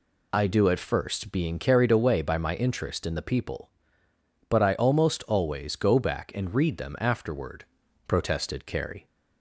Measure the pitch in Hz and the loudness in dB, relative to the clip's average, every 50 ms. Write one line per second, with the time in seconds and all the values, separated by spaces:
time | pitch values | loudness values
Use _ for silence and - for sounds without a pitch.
0 | _ _ _ _ _ _ - 104 107 95 92 107 101 92 90 - - - 120 95 | _ _ _ _ _ _ 0 0 0 4 4 6 6 6 4 2 0 -2 0 0
1 | - - - - - 104 - 92 85 82 85 82 - 127 131 123 123 113 113 110 | 0 -2 -8 -8 -8 -6 -4 -2 -2 -2 -4 -2 2 4 4 4 4 4 4 4
2 | 117 127 113 85 76 82 80 82 80 78 85 - 123 127 117 - - 64 - - | 4 2 2 2 0 -2 -2 -2 -2 -4 -2 0 -2 -2 -2 -4 -8 -8 -8 -6
3 | - 85 82 78 - - 123 127 - - 64 - - _ _ _ _ _ _ _ | -6 -4 -4 -4 -4 -2 -2 -2 -2 -4 -10 -10 -12 _ _ _ _ _ _ _
4 | _ _ _ _ _ _ _ _ _ _ 113 110 104 98 98 - 117 127 143 156 | _ _ _ _ _ _ _ _ _ _ 2 4 4 4 2 2 2 2 4 4
5 | 160 156 - - - - 110 98 87 76 71 69 71 76 - - - 101 113 135 | 2 2 0 -4 -4 0 0 2 2 0 -4 -6 -8 -10 -8 0 2 4 4 4
6 | - 80 69 69 - - - 101 98 87 95 127 160 165 95 - 65 71 73 - | 2 0 -4 -4 -8 -8 -6 -6 -4 -2 0 0 0 0 0 -4 -8 -10 -6 -2
7 | - 120 120 - - - 78 69 67 - - - - _ _ _ _ _ _ _ | 0 -2 -2 -2 -4 -8 -8 -6 -8 -10 -12 -16 -20 _ _ _ _ _ _ _
8 | _ - 98 90 - - 82 73 - - 76 69 - - - 80 69 - - - | _ 0 0 0 2 0 -2 -2 -2 -6 -8 -10 -8 -6 -4 -4 -4 -6 -10 -14
9 | _ _ _ _ _ _ _ _ | _ _ _ _ _ _ _ _